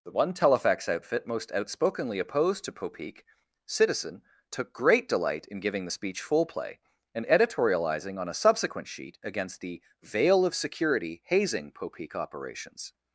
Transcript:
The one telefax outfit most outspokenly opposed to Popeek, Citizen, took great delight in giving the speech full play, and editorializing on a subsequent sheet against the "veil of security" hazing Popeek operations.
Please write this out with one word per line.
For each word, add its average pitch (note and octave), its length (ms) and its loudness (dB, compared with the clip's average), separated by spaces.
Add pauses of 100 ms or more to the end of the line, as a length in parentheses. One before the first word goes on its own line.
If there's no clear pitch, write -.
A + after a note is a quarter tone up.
The F2 80 -14
one D3+ 220 2
telefax B2 560 4
outfit F#2 380 -2
most A#2 240 -6
outspokenly B2 640 -2
opposed D#3+ 480 0
to - 60 -8
Popeek, - 520 -10 (440)
Citizen, - 560 0 (260)
took - 240 -8
great E3+ 340 4
delight D#2+ 400 0
in G2+ 120 -10
giving F#2+ 260 -2
the F2 60 -6
speech F#2+ 320 -6
full D#3+ 240 2
play, - 340 -8 (340)
and A2+ 140 -6
editorializing F#2+ 920 2
on F2+ 120 -4
a E2 40 -8
subsequent - 540 2
sheet - 360 -12
against F#2+ 400 -6
the F2+ 200 -8 (220)
"veil F3+ 420 4
of E3+ 100 0
security" A2+ 680 -2
hazing A#2 480 0
Popeek - 420 -10
operations. D2 800 -8 (220)